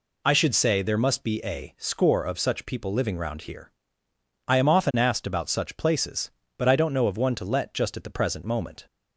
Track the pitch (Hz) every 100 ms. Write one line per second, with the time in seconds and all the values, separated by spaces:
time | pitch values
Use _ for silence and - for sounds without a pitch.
0 | _ _ 139 147 156 - 120 98 95 107
1 | 127 - 117 107 107 76 69 _ - -
2 | 175 101 87 87 - 120 - 123 98 107
3 | 113 87 80 78 - - - _ _ _
4 | _ _ _ _ - 131 139 180 156 120
5 | 123 117 - 90 76 - 90 - 160 160
6 | - - - _ _ - 127 135 160 135
7 | 113 95 131 120 95 131 - - 113 -
8 | - - 101 87 92 117 87 65 - _
9 | _